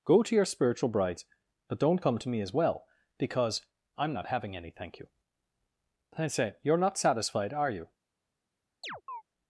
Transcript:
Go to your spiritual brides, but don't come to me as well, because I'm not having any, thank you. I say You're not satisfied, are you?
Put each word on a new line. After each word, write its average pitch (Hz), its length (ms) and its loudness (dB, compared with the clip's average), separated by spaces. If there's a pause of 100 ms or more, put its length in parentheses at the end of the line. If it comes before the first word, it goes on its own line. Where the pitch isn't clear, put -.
Go 202 180 8
to - 120 0
your 202 100 6
spiritual 123 440 0
brides, 95 360 0 (420)
but 120 120 -6
don't 175 220 4
come 123 200 0
to 131 100 -6
me 117 120 -2
as 95 120 -6
well, 139 320 0 (320)
because 120 460 -2 (340)
I'm 151 160 -2
not 92 140 -6
having 107 280 -6
any, 85 160 -12
thank - 280 -14
you. - 80 -18 (1080)
I 160 100 -2
say 117 360 -2
You're 151 140 4
not 185 200 0
satisfied, 113 560 0
are 147 180 -2
you? 87 180 -8 (1600)